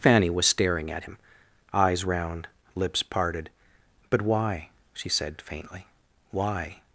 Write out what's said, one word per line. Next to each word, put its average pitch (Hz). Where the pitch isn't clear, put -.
Fanny 110
was 87
staring 85
at 80
him -
eyes 92
round, 85
lips 92
parted. 85
"But 113
why?" 107
she -
said, 76
faintly. 78
"Why?" 98